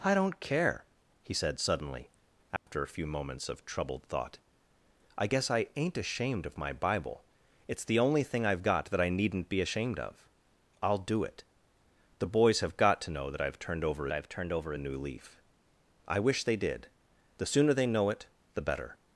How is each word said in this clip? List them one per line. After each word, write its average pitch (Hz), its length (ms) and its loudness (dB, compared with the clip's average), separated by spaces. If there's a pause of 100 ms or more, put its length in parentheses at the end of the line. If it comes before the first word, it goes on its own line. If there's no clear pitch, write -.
"I 196 120 4
don't 190 240 0
care," - 480 0 (340)
he - 120 -6
said 73 260 -2
suddenly, 73 500 -2 (420)
after - 300 -4
a 71 120 -6
few 82 120 -4
moments 71 440 -6
of - 160 -8
troubled 73 420 -6
thought. - 320 -6 (760)
"I 107 120 0
guess 131 240 0
I 113 240 2
ain't 165 220 -2
ashamed 117 500 -4
of - 100 -10
my 71 160 -4
Bible, 90 520 -2 (420)
it's - 180 -6
the 113 140 4
only 139 240 4
thing 120 200 -2
I've 95 200 0
got 95 240 2
that 92 140 0
I 87 80 4
needn't 92 400 0
be 95 120 0
ashamed 107 380 -2
of. - 280 -12 (540)
I'll 101 160 2
do 98 260 0
it. - 200 -8 (760)
The - 100 -2
boys 110 340 6
have 90 160 -4
got 101 240 6
to - 100 -8
know 69 180 -4
that 71 120 -6
I've 69 180 -2
turned 82 240 -4
over 73 280 0
I've 76 160 -4
turned 87 220 -6
over 78 220 -2
a 73 40 -4
new 69 200 -6
leaf. 67 440 -10 (680)
I 101 120 0
wish 127 240 2
they 113 140 2
did; 76 320 -2 (480)
the - 100 -2
sooner 147 260 6
they 127 140 2
know 110 220 4
it - 180 -4 (280)
the - 60 -2
better. 69 360 -4 (200)